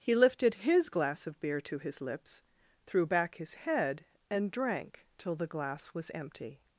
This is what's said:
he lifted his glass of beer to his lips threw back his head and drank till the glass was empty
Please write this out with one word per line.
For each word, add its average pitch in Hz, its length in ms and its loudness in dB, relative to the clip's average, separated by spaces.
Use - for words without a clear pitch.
he 233 140 4
lifted 247 400 6
his 330 340 4
glass 151 380 -2
of 156 120 -10
beer 147 220 -2
to - 160 -6
his 139 240 -8
lips - 400 -8
threw 180 180 2
back 170 300 0
his 160 180 -12
head 165 500 -2
and 202 180 0
drank 233 560 -4
till 170 160 -4
the 160 100 -4
glass 147 480 -6
was 165 200 -8
empty 139 480 -10